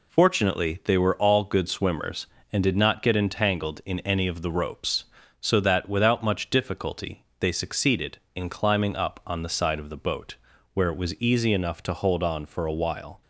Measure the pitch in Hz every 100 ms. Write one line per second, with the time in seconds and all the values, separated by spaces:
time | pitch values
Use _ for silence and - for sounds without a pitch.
0 | _ - 180 - 101 - 85 80 - 95
1 | 90 - 104 104 101 98 87 - 95 80
2 | - 87 - _ _ 101 95 92 107 -
3 | 120 104 101 - 104 90 80 76 - 90
4 | 98 98 92 85 85 85 76 - - -
5 | - - _ _ - 107 98 92 - 101
6 | 107 117 110 101 - 135 - 92 80 -
7 | - - _ _ 92 - - - 143 104
8 | 71 - _ - 90 - 104 104 101 90
9 | 90 - - 85 82 - 85 78 76 76
10 | 90 78 - - _ _ _ - 87 80
11 | 87 - 120 120 113 98 87 82 - 87
12 | 98 87 85 80 76 - 80 80 82 78
13 | 73 -